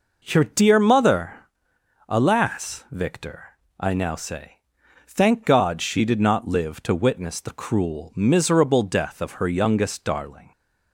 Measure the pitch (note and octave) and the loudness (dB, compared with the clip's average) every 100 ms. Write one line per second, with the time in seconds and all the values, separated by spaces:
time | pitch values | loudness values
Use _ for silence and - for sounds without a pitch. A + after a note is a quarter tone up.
0 | _ _ - E3 C#3+ - G#3 G#3+ G#3 C4 | _ _ 0 0 2 4 4 6 6 4
1 | A3 F#2 E2+ - _ _ _ _ _ _ | 4 2 -2 -16 _ _ _ _ _ _
2 | _ A2 C#3 A#3 G#3 - - - _ F#2 | _ 0 2 2 -2 -4 -14 -14 _ -8
3 | F2+ - D2+ - - _ _ - F#2+ F#2 | -8 -8 -16 -16 -20 _ _ -6 -4 -2
4 | F2+ D#2+ - D#2 D2 _ _ _ _ _ | -2 -6 -10 -12 -14 _ _ _ _ _
5 | _ - G3+ A#3 - C3 F2+ E2+ - - | _ 0 2 2 2 2 2 -4 -4 -2
6 | A2 A2 G#2 G#2+ - F2+ D#2 D2+ - F2 | 0 2 2 0 0 -2 -2 -8 -4 0
7 | A#2+ G#2+ F2 - - - - A2 E2+ D#2 | 0 -2 -10 -10 -12 -14 -4 -2 -2 -6
8 | - - G#2+ F3 E3 E3 C3 C3+ G2 G2 | -10 -2 2 2 2 2 4 2 2 -2
9 | D#2 - E2+ - F#2 F2 A2 G#2+ G2+ - | -2 -8 -10 -4 -2 0 0 0 -2 -4
10 | - D2+ C#2+ - - _ _ _ _ | -6 -6 -8 -18 -20 _ _ _ _